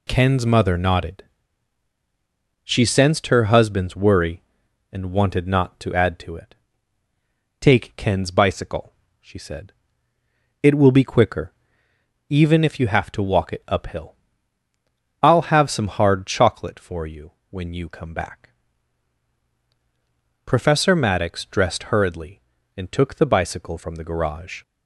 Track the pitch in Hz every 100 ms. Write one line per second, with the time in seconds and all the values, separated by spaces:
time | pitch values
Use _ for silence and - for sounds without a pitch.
0 | - - 131 135 117 113 95 87 92 92
1 | 80 92 _ _ _ _ _ _ _ _
2 | _ _ _ _ _ _ - - 117 -
3 | 139 160 - 123 107 117 110 98 92 92
4 | 101 95 85 85 _ _ _ _ _ 98
5 | 92 92 101 95 87 95 87 _ 95 90
6 | 90 85 - 82 - _ _ _ _ _
7 | _ _ _ _ _ _ - 123 - -
8 | 110 95 92 90 98 - - - - _
9 | _ _ - - - 76 98 _ _ _
10 | _ _ _ _ _ _ 143 143 139 131
11 | 127 - 107 - - _ _ _ _ _
12 | _ _ _ 147 156 160 160 - 120 104
13 | - - 95 92 - - - 90 - 82
14 | 80 _ _ _ _ _ _ _ _ _
15 | _ _ 143 170 - 156 143 - 104 -
16 | 104 98 95 - 113 - - - - 87
17 | 80 78 73 _ _ 95 87 87 85 -
18 | 85 82 82 - _ _ _ _ _ _
19 | _ _ _ _ _ _ _ _ _ _
20 | _ _ _ _ - 123 - 147 - 180
21 | 113 90 85 - - - 90 - - 107
22 | 95 85 82 98 _ _ _ - 92 -
23 | 139 - 147 104 85 90 - 82 - 80
24 | 82 82 78 76 87 - _ _